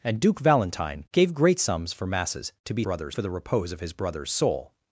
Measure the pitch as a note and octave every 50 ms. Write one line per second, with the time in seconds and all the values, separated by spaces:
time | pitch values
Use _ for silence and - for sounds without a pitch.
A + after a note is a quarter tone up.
0 | _ A#2 A2 A2 C#3 G#3+ G#3 - C#3 D#3 D3+ C3 G2+ F2+ - - E2+ D2+ D2 D2+
1 | D2+ _ - F3 F#3 F3+ E3 C#3+ D3+ F3+ F3+ F3+ - - F2+ E2 E2+ E2+ - -
2 | F#2+ F#2 F#2+ F#2 F2 - - C2 - - _ _ _ - A2 A#2 A2 G2 F2+ E2
3 | D#2 C#2+ - - G#2 F#2 F2+ F2+ - - - A2+ F2 E2+ F2+ E2+ F2 E2 E2+ -
4 | G2 F2 D#2+ D#2 C#2 - - - D#3 A#2+ D2+ C2 C2 - _ _ _ _